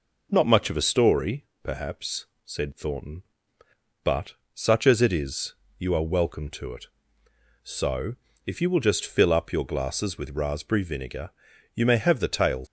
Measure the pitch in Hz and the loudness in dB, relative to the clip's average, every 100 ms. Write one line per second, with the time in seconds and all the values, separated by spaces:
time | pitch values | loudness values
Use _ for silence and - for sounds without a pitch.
0 | _ _ _ 196 117 113 - 78 - - | _ _ _ 2 6 4 4 -2 0 6
1 | 117 73 73 143 _ _ - 67 73 - | 6 6 0 -6 _ _ -8 -6 -6 -8
2 | - - - _ - - 73 - 76 69 | -10 -12 -12 _ -12 -6 -6 -4 -6 -6
3 | 67 82 _ _ _ _ _ _ _ _ | -8 -14 _ _ _ _ _ _ _ _
4 | 80 69 - _ _ - - 110 131 110 | -2 -2 -4 _ _ -4 0 4 4 4
5 | 117 87 69 - - _ _ _ 90 82 | 2 2 -4 -8 -10 _ _ _ -2 0
6 | 80 90 85 - 73 - 65 60 - _ | 0 0 0 -4 -10 -10 -12 -12 -16 _
7 | _ _ _ _ _ _ - - 73 65 | _ _ _ _ _ _ -16 -4 -2 -2
8 | 78 123 _ _ - - 180 180 107 95 | -6 -8 _ _ -10 -2 0 2 2 0
9 | - - 90 82 - 82 67 73 67 - | -2 4 4 4 0 -4 -2 -4 -4 -4
10 | 104 82 69 71 73 73 - 110 87 71 | -6 -6 -8 -4 -4 -4 -2 -2 -2 -6
11 | 64 67 80 _ _ _ _ - 117 120 | -8 -10 -12 _ _ _ _ -2 2 4
12 | 175 139 87 - 90 65 64 | 2 2 0 2 0 0 -6